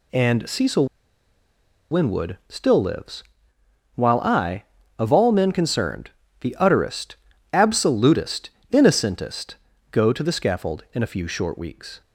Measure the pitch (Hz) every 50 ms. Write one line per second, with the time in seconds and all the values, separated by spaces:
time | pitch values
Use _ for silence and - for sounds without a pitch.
0 | _ _ - 127 123 120 120 113 - - - - 262 262 - 165 139 131 _ _
1 | _ _ _ _ _ _ _ _ _ _ _ _ _ _ _ _ _ _ 151 180
2 | 165 113 92 85 82 90 95 _ _ _ - - - 262 240 160 98 87 80 82
3 | - - - - - _ _ _ _ _ _ _ _ _ _ _ _ _ _ -
4 | 120 117 120 120 - 226 240 160 92 85 90 101 _ _ _ _ _ _ _ -
5 | 113 107 135 185 226 247 220 196 190 190 185 - 170 151 - 123 95 73 52 53
6 | 57 - _ _ _ _ _ _ - 123 - - 185 190 160 107 73 - - -
7 | - _ - _ _ _ _ _ _ _ - 180 208 220 214 - - 175 131 101
8 | 110 143 170 104 90 - - - - - _ _ _ _ - 277 285 202 - -
9 | - 104 90 - - - - - - - - _ _ _ _ _ _ _ - 117
10 | 110 110 120 - 151 165 165 - - 101 90 - - 85 78 76 - _ _ 120
11 | 113 - - 98 85 85 - - 98 85 - - 85 80 - _ - - - -
12 | _ _